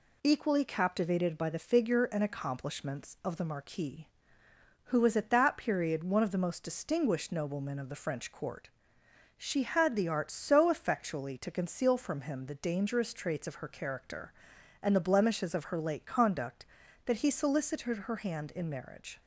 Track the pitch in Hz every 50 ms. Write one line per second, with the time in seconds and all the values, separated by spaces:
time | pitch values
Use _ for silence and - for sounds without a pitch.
0 | _ _ _ _ - 285 302 - - 302 285 285 277 - - - 185 185 - -
1 | 175 165 175 170 175 175 160 - 160 160 151 160 - - 240 240 226 226 240 240
2 | 247 240 - 202 208 208 - - - 143 127 - - 147 - - - 143 139 143
3 | - - - _ - 190 165 - 175 160 151 143 - - - - 160 139 131 165
4 | 156 _ _ _ _ _ - _ _ - - _ _ _ _ _ _ - - 240
5 | 226 233 220 220 202 - 240 240 262 285 - - - 240 202 180 170 165 160 156
6 | 165 185 190 214 226 196 180 190 180 175 165 - - 165 - - - - 302 339
7 | 320 240 175 147 - - 175 160 151 143 143 143 139 139 139 139 139 127 143 -
8 | - 160 139 - - - - - 156 127 - - - - _ _ _ _ _ _
9 | _ _ _ - - _ _ _ - - - 277 247 - - 330 330 311 240 214
10 | 180 165 160 151 - - - - - - 277 294 330 349 320 - - - 151 -
11 | - - - 143 135 139 135 123 - 156 - - 175 170 - - 254 254 254 247
12 | - - 160 139 127 156 139 131 131 131 147 - - 175 170 185 202 202 240 240
13 | 226 - - - - 180 156 143 - - - - - - - - 165 139 135 127
14 | _ - - 78 - - _ - - - - - - - - _ - 202 202 185
15 | 165 185 190 196 208 233 208 - 196 165 - 170 - - 185 165 156 160 151 -
16 | _ - - 247 233 214 180 139 120 123 - _ - _ - - - - - _
17 | _ - 240 214 - 294 - - - 285 277 302 294 - - - - 247 233 208
18 | 190 - 226 208 - 190 160 151 151 147 - - 170 160 147 127 120 - - -
19 | - - - - _